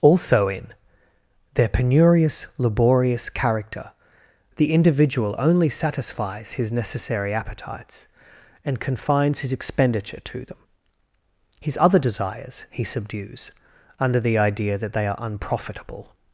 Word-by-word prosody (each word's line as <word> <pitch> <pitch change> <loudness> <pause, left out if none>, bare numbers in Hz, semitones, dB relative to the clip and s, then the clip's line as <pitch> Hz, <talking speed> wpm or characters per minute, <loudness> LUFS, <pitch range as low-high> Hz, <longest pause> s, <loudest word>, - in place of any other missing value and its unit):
Also 145 - +5
in 95 -1 -8 0.8
their 120 - +3
penurious, 155 +6 +4
laborious 120 +1 +3
character; 110 -4 -4 0.6
the 155 +1 +1
individual 150 -9 +3
only 165 +2 +3
satisfies 115 - -1
his 115 -3 -4
necessary 110 -2 -1
appetites, 110 -2 -9 0.6
and 130 -4 -3
confines 145 +3 0
his 135 -2 -2
expenditure 120 -5 -1
to - - -8
them; - - -17 1.0
his 150 -2 -1
other 185 +1 +6
desires 100 -8 -4
he - - -7
subdues, 105 -1 -4 0.5
under 125 -2 +1
the 115 -1 +1
idea 105 -1 0
that 105 -1 -7
they 105 -1 -1
are 100 0 -3
unprofitable. 105 -5 -8
120 Hz, 115 wpm, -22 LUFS, 105-145 Hz, 1.0 s, other